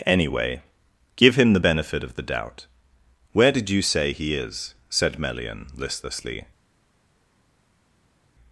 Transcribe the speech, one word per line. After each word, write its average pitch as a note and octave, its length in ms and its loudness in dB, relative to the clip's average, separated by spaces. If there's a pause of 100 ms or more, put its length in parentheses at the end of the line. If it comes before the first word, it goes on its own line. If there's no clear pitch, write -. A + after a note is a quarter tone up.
Anyway B1+ 560 0 (600)
give B2 140 8
him A#2+ 180 6
the F#2 60 6
benefit D#2+ 440 0
of B1+ 140 -12
the D2 80 -8
doubt." A#1 440 -8 (640)
"Where A#2+ 180 6
did A#2+ 180 -4
you G2 120 2
say D2 320 0
he D2+ 220 -4
is?" - 380 -8 (160)
said D#2 300 -2
Melian A#1 560 -8
listlessly. B1 720 -10 (2000)